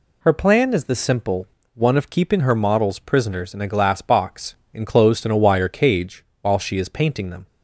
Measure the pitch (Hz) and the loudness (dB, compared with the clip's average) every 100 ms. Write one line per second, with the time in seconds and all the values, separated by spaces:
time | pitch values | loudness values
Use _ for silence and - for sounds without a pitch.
0 | _ _ 165 156 190 220 262 208 127 123 | _ _ 0 2 2 2 2 -2 -2 -4
1 | - 127 110 92 95 _ _ 113 117 139 | -2 -2 -2 -6 -6 _ _ 0 2 2
2 | - - 180 202 131 113 104 107 104 92 | -2 -4 0 0 2 0 0 0 0 -4
3 | - 139 110 92 90 101 101 104 98 98 | -2 -2 -2 -6 -10 -8 -4 0 0 0
4 | - 113 92 - - _ _ - 107 120 | 0 0 0 -12 -18 _ _ -10 0 4
5 | 110 113 110 107 104 95 92 - 143 90 | 4 2 -2 2 4 4 0 0 0 0
6 | 90 - _ _ 101 101 - 95 90 - | -4 -12 _ _ -2 -2 -2 -6 -6 -4
7 | 156 - 95 87 98 _ | -4 -4 -10 -12 -18 _